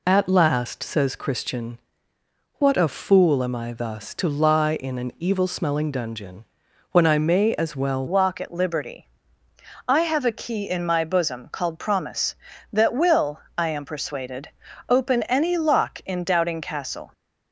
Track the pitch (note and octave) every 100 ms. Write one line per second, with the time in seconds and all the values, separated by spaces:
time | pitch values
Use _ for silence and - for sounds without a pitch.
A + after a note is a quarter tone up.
0 | - G3 G3 F#3 D#3+ B2+ A#2+ - - D#3
1 | C3+ - - B2 - B2 A#2 A#2 _ _
2 | _ _ _ _ _ _ C#4 C#4 D#3+ -
3 | - G3 F3 C3+ B2 B2 A#2+ A#2 A#2 A2
4 | - - E3 C#3+ D#3 D#3 D3+ D#3 C3 B2+
5 | B2 - F3 F#3+ F3+ - D3+ D3 D#3 C3
6 | A2+ A2 G2 F#2 - _ _ _ _ F3+
7 | E3 D3+ D#3 F3+ A3 - D#3+ C3+ C3+ C3+
8 | C3+ F#3+ F#3+ - F3 E3+ F3+ E3 B2 -
9 | _ _ _ _ _ _ - - - C#4+
10 | E4+ D#4 B3 A3 - A3 G3+ F3+ E3+ E3
11 | D#3+ F3+ D#3+ B2+ A#2+ - F3 E3 - G3
12 | C#3 G#2+ - - - - - G3+ A3 B3
13 | F4 C4 D3 D3 - - E3 D3 C#3+ D3
14 | - C#3 B2+ C3 D3 _ - - - B3+
15 | C4 A#3+ - C4 E4+ F4 D#4 A3+ B2 -
16 | - F3+ F3 F3 E3+ E3 - D3 C3+ -
17 | D2 _ _ _ _